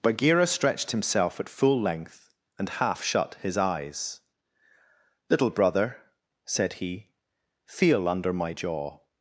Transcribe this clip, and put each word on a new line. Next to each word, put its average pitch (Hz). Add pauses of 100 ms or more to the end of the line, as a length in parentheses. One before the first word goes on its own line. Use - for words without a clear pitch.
Bagheera 151
stretched -
himself 98
at -
full 135
length 85 (260)
and 98
half 107
shut -
his 92
eyes. 80 (1080)
"Little 135
Brother," 98 (480)
said -
he, 92 (580)
"feel 123
under 90
my 85
jaw." 80 (220)